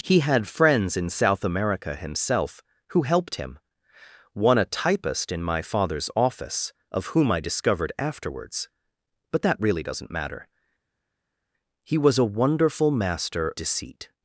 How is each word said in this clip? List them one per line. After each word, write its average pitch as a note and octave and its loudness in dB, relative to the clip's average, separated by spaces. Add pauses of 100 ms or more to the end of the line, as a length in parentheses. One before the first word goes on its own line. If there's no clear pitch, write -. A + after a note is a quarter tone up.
He F#3 4
had C3+ 2
friends B2 2
in F2 -2
South G2 0
America F#2 -2
himself D2+ -4 (280)
who E3 2
helped E3+ -2
him C2 -10 (760)
one A2+ 6
a G2+ 4
typist - -2
in E2+ -2
my E2 0
father's E2 -2
office, - -2 (180)
of - -4
whom D#3 2
I E2+ 2
discovered E2 -2
afterwards D2+ -8 (640)
but - 0
that - 0
really G2 2
doesn't C2+ -8
matter. - -6 (1300)
He D#3+ -2
was C#3+ 6
a B2+ 4
wonderful D3+ 2
master F2 -2
deceit." - -8 (160)